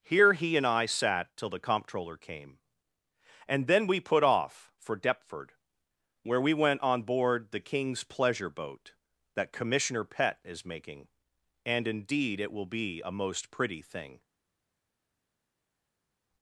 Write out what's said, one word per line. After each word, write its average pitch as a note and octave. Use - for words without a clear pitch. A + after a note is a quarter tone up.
Here G3+
he E3
and C3+
I A2+
sat F#2+
till A2
the F2+
Comptroller F#2+
came C#2+
and C3+
then G#3+
we F#3+
put D#3
off G#2
for -
Deptford, -
where A#2+
we C#3+
went D3
on B2+
board A#2+
the G#2+
King's C3+
pleasure A#2+
boat C#2+
that G2
Commissioner A#2+
Pett -
is E2+
making, D#2
and A#2+
indeed A2
it G#2
will G2+
be G2
a F2+
most F#2+
pretty G2
thing. C#2+